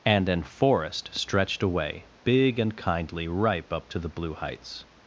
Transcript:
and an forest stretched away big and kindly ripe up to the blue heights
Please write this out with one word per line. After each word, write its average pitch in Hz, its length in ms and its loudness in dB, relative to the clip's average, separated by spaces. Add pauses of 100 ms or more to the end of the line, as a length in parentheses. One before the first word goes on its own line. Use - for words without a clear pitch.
and 98 240 4
an 87 140 0
forest 101 680 0
stretched - 480 0
away 85 460 -2 (160)
big 127 360 4
and 110 160 0
kindly 85 520 -2
ripe 92 440 0
up 82 200 -6
to 90 100 -6
the 82 100 -6
blue 82 240 -6
heights - 500 -10 (220)